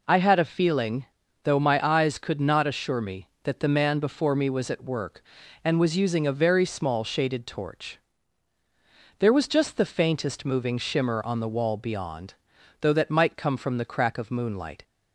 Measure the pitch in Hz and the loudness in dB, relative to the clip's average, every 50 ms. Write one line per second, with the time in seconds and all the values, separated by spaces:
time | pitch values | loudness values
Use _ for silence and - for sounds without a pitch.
0 | _ - 170 185 180 202 196 175 160 - - - 180 170 156 135 117 110 110 135 | _ 4 4 6 6 6 6 6 4 0 0 0 2 2 2 2 0 -2 -4 -6
1 | 135 _ _ _ _ _ _ _ _ 147 143 143 147 147 143 143 - 151 156 160 | -6 _ _ _ _ _ _ _ _ 0 2 4 4 4 2 2 2 2 2 2
2 | 156 156 - - - - 156 143 139 143 151 151 147 147 131 - - - 131 120 | 2 0 -2 -4 -6 -6 -2 0 0 2 2 2 2 0 -4 -4 -4 -4 -4 -4
3 | 110 98 95 95 - _ _ _ _ 139 135 _ - 147 143 147 147 147 151 147 | -4 -6 -8 -12 -14 _ _ _ _ -6 -4 _ 0 0 2 2 2 2 0 0
4 | 147 139 - - 165 147 139 139 139 135 131 131 123 - 131 - 117 127 131 117 | -2 -4 -4 -2 -2 0 0 0 0 -2 -2 -4 -4 -4 -6 -8 -6 -8 -6 -6
5 | 98 82 _ - _ - - - - - - _ _ 160 165 165 170 165 156 185 | -6 -8 _ -18 _ -20 -20 -20 -20 -20 -20 _ _ 0 2 4 2 2 2 0
6 | 196 190 170 165 151 143 135 139 160 170 180 185 185 - - - 165 139 120 110 | 0 2 0 0 0 0 0 2 2 4 4 2 2 0 -2 -4 -2 -2 0 -2
7 | 110 - - - 135 127 131 120 117 - - - 98 82 - _ - - - _ | -4 -4 -2 -2 -2 -2 -4 -6 -8 -10 -10 -10 -10 -10 -12 _ -16 -18 -18 _
8 | _ _ _ _ _ _ _ _ _ _ _ _ _ _ _ _ _ _ _ _ | _ _ _ _ _ _ _ _ _ _ _ _ _ _ _ _ _ _ _ _
9 | - _ _ _ 190 208 247 294 269 - - 302 302 - - - 202 - - - | -20 _ _ _ 4 6 6 4 2 4 2 2 2 2 0 -2 -2 -2 0 0
10 | 165 160 160 - - 143 - - - 139 131 131 120 123 120 120 - - - 151 | 2 2 0 -2 -2 -6 -6 -4 -4 -2 -2 0 0 -2 -4 -4 -4 -2 -2 0
11 | 131 123 113 110 - 117 120 117 113 113 110 117 117 110 107 104 - 120 107 101 | 0 0 -2 -4 -4 -4 -4 -4 -4 -4 -2 -2 -2 -2 -4 -4 -6 -6 -6 -6
12 | 92 82 80 80 92 98 - _ _ _ _ _ - - _ _ - 151 151 156 | -6 -8 -10 -12 -14 -16 -18 _ _ _ _ _ -20 -20 _ _ 0 2 2 2
13 | 151 - 156 160 165 160 _ - - 151 135 120 - 143 123 120 120 - - - | 0 2 2 2 2 2 _ -4 -4 -2 -2 -2 -4 -4 -4 -4 -6 -6 -2 -2
14 | 127 113 - - 113 - 127 120 123 117 104 95 85 80 76 - - _ _ _ | -2 -2 -2 -4 -8 -6 -6 -4 -4 -4 -6 -8 -8 -10 -12 -16 -20 _ _ _
15 | _ _ | _ _